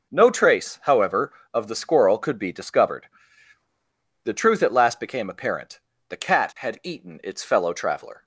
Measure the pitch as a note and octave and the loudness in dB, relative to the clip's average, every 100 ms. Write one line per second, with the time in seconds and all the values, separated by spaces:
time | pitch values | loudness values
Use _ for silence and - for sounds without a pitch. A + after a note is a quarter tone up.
0 | _ D3 A#3+ - E3+ G#2 - - - C3 | _ 4 4 6 4 4 0 -6 2 2
1 | F#2+ G2+ B2+ _ _ A#2 G#2+ A2+ - D#3 | 4 0 -4 _ _ -6 -4 -10 0 4
2 | G2 G#2+ - A2+ F#2+ F#2 - C3 G2+ C2+ | 4 2 -2 -6 -8 -8 -4 0 0 -2
3 | _ _ _ _ _ _ _ _ _ _ | _ _ _ _ _ _ _ _ _ _
4 | _ _ - G#2+ A3+ G#3+ D#3+ B2 A#2+ - | _ _ -10 -2 0 2 0 2 2 0
5 | A#2 C3 G2 - B2+ D#2+ - - _ _ | -10 -8 -8 -6 -6 -6 -10 -20 _ _
6 | _ F2+ - E3+ G#2+ - B2+ G#2+ F3+ E3 | _ -12 0 0 0 -6 -10 -10 -14 -14
7 | F2+ D#2+ - F#2 - A2+ F2 E2+ F#2+ C#2+ | -16 -14 -14 -12 -2 0 0 -4 -6 -6
8 | A2+ - | -10 -18